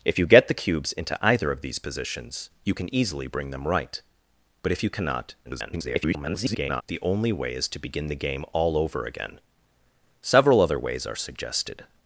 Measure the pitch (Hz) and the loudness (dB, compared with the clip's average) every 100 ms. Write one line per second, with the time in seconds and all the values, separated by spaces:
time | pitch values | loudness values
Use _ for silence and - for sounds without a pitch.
0 | - 87 87 117 - - - 80 - - | 0 0 10 10 10 -4 -2 -2 -4 -8
1 | 85 - 107 117 73 67 69 - - 67 | -6 0 2 2 0 -4 -6 -8 -8 -8
2 | 65 - 60 - - _ - 95 90 127 | -8 -10 -10 -14 -16 _ -4 -4 -2 -2
3 | 110 73 67 64 69 67 71 87 62 - | -2 -2 -6 -6 -6 -6 0 0 -2 -12
4 | _ _ _ _ _ _ 90 90 104 - | _ _ _ _ _ _ -2 0 -2 -2
5 | 80 62 - - 62 64 - 85 64 60 | -2 -4 -6 -20 -12 -10 -8 -8 -4 -2
6 | 78 73 73 92 110 - 69 65 - 82 | 0 0 -2 -2 -2 0 0 -2 -4 -2
7 | 90 101 117 87 64 64 - - - 82 | 0 2 2 0 -2 -4 -6 -6 -6 -4
8 | 76 71 71 67 73 82 82 78 80 64 | -4 -4 -4 -4 -4 0 2 2 0 -2
9 | 58 - 52 - _ _ _ _ _ _ | -6 -8 -12 -12 _ _ _ _ _ _
10 | _ _ - 127 139 120 85 69 62 62 | _ _ 4 6 8 6 6 2 -2 -4
11 | 57 57 - 67 60 - - - - _ | -6 -8 -10 -10 -6 -6 -6 -12 -18 _